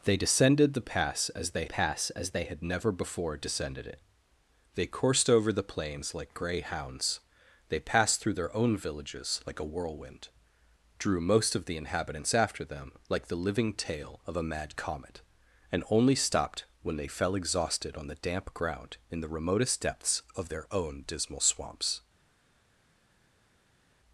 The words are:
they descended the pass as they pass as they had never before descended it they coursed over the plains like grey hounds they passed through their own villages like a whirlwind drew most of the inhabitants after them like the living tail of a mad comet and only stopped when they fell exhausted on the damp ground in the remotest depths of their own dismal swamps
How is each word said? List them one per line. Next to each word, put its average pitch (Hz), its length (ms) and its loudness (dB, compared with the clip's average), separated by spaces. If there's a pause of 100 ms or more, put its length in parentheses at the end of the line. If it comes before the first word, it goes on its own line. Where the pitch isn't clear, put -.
they 98 140 4
descended 143 560 6
the 123 80 -2
pass - 480 -2
as 90 220 -6
they 85 140 -2
pass - 460 0
as - 200 -6
they 87 140 -2
had 80 180 -8
never 90 280 0
before 87 460 -4
descended 69 500 -4
it - 140 -12 (760)
they 90 100 0
coursed - 420 2
over 110 240 6
the 98 180 0
plains 73 440 -6
like 73 200 -8
grey 87 280 -2
hounds 69 580 -6 (480)
they 78 120 0
passed - 420 4
through 101 140 0
their 87 200 -4
own 113 220 4
villages 73 680 -6
like - 140 -10
a 78 60 -4
whirlwind 76 640 -6 (680)
drew 95 220 2
most 95 340 4
of 95 120 -2
the 85 100 -4
inhabitants 78 580 -4
after 110 300 2
them 73 300 -10 (160)
like 90 180 0
the 90 80 -2
living 104 380 0
tail 76 520 -6
of 85 120 -4
a 82 60 0
mad 78 340 -4
comet - 420 -6 (500)
and 87 200 0
only 127 260 6
stopped - 480 0 (180)
when 82 140 -2
they 73 120 -4
fell 95 280 0
exhausted 85 600 -2
on 73 100 -8
the 76 80 -8
damp 90 380 -4
ground 76 420 -4 (140)
in 85 100 -4
the 78 80 -6
remotest 85 540 2
depths - 400 0 (120)
of 87 140 -4
their 82 260 -8
own 76 320 -2
dismal 71 360 -6
swamps - 640 -2 (2000)